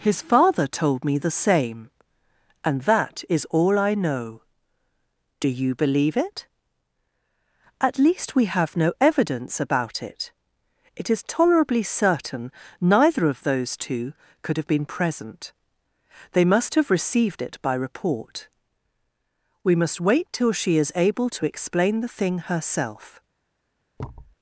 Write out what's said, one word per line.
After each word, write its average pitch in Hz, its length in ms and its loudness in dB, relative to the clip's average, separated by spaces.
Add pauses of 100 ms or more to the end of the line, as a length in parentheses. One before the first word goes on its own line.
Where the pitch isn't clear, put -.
"His 208 180 0
father 262 460 4
told 135 400 -2
me 143 140 0
the 160 180 -4
same; 117 540 0 (720)
and 139 160 0
that 196 480 0
is 160 220 0
all 180 260 2
I 202 160 0
know. 131 480 -4 (960)
Do - 80 -2
you 131 300 -2
believe 143 400 0
it?" 359 320 -4 (1300)
"At - 160 0
least 302 360 2
we 247 120 4
have 175 320 -2
no 165 240 2
evidence 156 580 0
about 127 420 -2
it. - 300 -12 (640)
It - 140 -8
is 226 140 0
tolerably 330 580 2
certain 143 680 -2 (300)
neither 202 480 4
of - 160 -2
those 131 320 -2
two 123 380 -6 (280)
could 151 140 -4
have 156 120 -6
been 147 180 0
present. - 680 -6 (800)
They 180 140 4
must 196 300 2
have 311 140 2
received 202 520 0
it - 200 -10
by 131 120 -2
report. - 720 -6 (1160)
We 175 120 4
must 165 240 -2
wait 220 320 0
till 233 220 0
she 165 240 0
is 151 180 0
able 208 320 0
to - 180 -4
explain 185 580 -2
the 240 120 -8
thing 185 240 -2
herself." 156 840 -6 (1200)